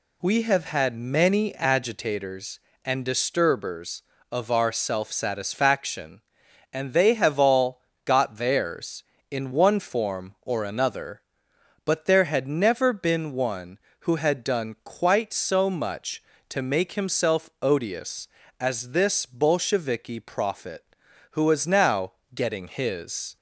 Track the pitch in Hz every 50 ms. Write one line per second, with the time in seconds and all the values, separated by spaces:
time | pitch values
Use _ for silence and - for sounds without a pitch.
0 | _ _ _ _ - 185 214 233 226 226 208 175 156 - 160 143 135 127 117 113
1 | 120 127 139 151 170 185 196 208 214 - - - - 135 131 131 123 123 110 -
2 | - 113 104 101 98 95 95 95 95 - - _ _ _ _ _ _ 135 131 131
3 | 127 127 127 - - - - 175 170 160 139 107 98 95 87 82 87 - - -
4 | _ _ _ _ _ _ 123 123 113 113 120 113 117 113 113 - - - 120 110
5 | 107 - - - - 104 98 98 98 - - - 139 139 139 135 - - - -
6 | 82 78 87 104 _ _ _ _ _ _ _ _ _ _ - 131 139 135 123 165
7 | 190 214 240 220 202 156 143 135 139 135 131 131 127 127 131 _ _ _ _ _
8 | _ - 131 131 139 - 113 107 120 123 139 131 98 85 82 - - - - -
9 | _ _ _ _ _ _ 143 135 135 131 127 147 180 202 214 202 - - - 123
10 | 107 101 95 92 92 95 - _ _ - 123 113 104 101 104 117 131 127 101 92
11 | 76 76 101 - _ _ _ _ _ _ _ _ _ _ _ _ _ - 156 156
12 | _ - 190 190 180 143 151 135 131 131 147 165 190 220 240 - 262 254 233 190
13 | - 165 165 165 160 151 131 127 127 117 101 92 87 87 95 _ _ _ _ _
14 | - 170 165 151 151 151 147 131 117 139 127 117 113 110 110 _ _ - - -
15 | 170 175 196 220 226 _ - - - - 196 190 190 196 185 160 120 98 85 -
16 | - - - - _ _ _ _ _ _ - 139 131 127 139 160 185 - - 208
17 | 196 185 - - - 165 160 160 - - _ _ - 135 147 143 123 104 90 85
18 | - - - - - _ _ _ - - _ _ 123 131 127 117 123 123 127 170
19 | 190 202 - - - _ 127 120 147 151 175 180 - - 214 190 160 135 120 110
20 | - - 120 113 _ - - - 107 101 - - - 92 82 78 _ _ _ _
21 | _ _ - - - _ - 156 156 156 160 143 - 165 190 202 190 143 110 98
22 | 92 92 _ _ _ _ 123 117 127 110 107 98 90 90 - - 131 117 95 87
23 | 82 85 - - - - - _